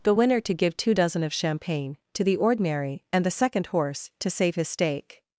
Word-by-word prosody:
The 210 - +5
winner 240 +2 +5
to 200 -2 -1
give 170 -1 0
two 225 -2 +3
dozen 175 -5 +2
of 155 -1 -3
champagne 155 -3 -3 0.2
to 205 - 0
the 195 -1 +3
ordinary, 155 - 0
and 185 0 +3
the 185 - +2
second 205 -3 0
horse 145 -6 -2
to 190 - -2
save 180 -1 +1
his 165 -3 -2
stake. 150 -5 -3
175 Hz, 210 wpm, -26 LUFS, 155-200 Hz, 0.2 s, The